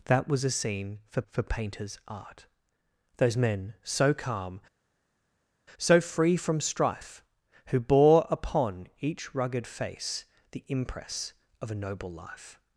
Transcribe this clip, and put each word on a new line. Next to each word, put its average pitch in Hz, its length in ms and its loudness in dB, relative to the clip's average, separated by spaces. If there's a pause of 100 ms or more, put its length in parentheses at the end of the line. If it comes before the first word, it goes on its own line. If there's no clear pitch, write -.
That 131 220 2
was 135 160 0
a 135 80 0
scene 101 540 -6
for - 200 -4
for - 160 -4
painter's 107 640 -6
art, - 400 -16 (680)
Those 120 200 4
men 107 460 0
so 143 320 2
calm, 95 460 -6 (1160)
so 170 240 6
free 165 360 2
from 160 240 0
strife, - 640 -4 (440)
Who 131 120 0
bore 147 500 8
upon 107 580 -2 (120)
each - 340 -6
rugged 127 320 -2
face - 600 -8 (260)
The - 160 -12
impress - 640 -6 (260)
of 110 100 -10
a 107 80 -4
noble 98 340 -6
life. - 480 -16 (160)